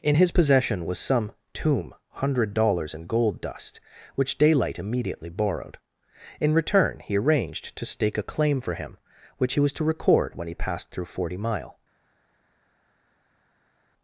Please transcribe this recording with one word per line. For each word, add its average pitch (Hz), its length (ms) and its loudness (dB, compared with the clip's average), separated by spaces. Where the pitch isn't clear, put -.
In 147 140 2
his 170 160 4
possession 131 560 4
was 87 140 -2
some 117 320 0
tomb 107 420 -2
hundred 123 440 -2
dollars 95 400 0
in 82 140 -10
gold 113 340 0
dust, - 400 -8
which 135 220 -2
Daylight 143 400 4
immediately 101 520 -4
borrowed. 90 500 -4
In 151 140 2
return, 156 500 2
he 101 140 0
arranged 107 580 0
to - 100 -6
stake - 320 -2
a 107 60 -4
claim 147 380 -2
for 85 140 -4
him, 80 220 -10
which 127 140 0
he - 60 2
was 143 140 2
to 156 120 -4
record 151 500 2
when 85 120 -6
he 82 80 -6
passed - 360 -2
through 92 140 -4
Forty 87 320 -4
Mile. 101 420 -4